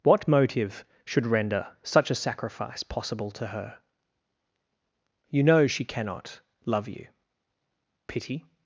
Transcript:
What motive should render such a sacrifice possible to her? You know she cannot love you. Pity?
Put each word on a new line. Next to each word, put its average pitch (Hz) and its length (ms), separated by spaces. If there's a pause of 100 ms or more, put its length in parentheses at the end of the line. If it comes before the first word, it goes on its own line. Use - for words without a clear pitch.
What 190 240
motive 131 560 (220)
should 120 220
render 107 400 (160)
such - 260
a 131 60
sacrifice - 680
possible 104 480
to 107 160
her? 104 300 (1500)
You 139 140
know 156 240
she - 160
cannot - 580 (240)
love 107 220
you. - 200 (1000)
Pity? - 380 (200)